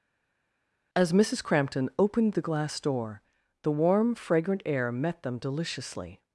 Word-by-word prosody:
As 180 -1 +3
Missus 220 +5 +4
Crampton 140 -5 0
opened 210 +3 +3
the 175 - 0
glass 150 -3 -3
door, 115 -7 -3 0.4
the 155 - +1
warm 190 +10 +3
fragrant 195 -2 0
air 125 -5 -1
met 170 +8 -4
them 125 -2 -5
deliciously. 135 - -6
160 Hz, 130 wpm, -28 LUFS, 135-190 Hz, 0.4 s, Missus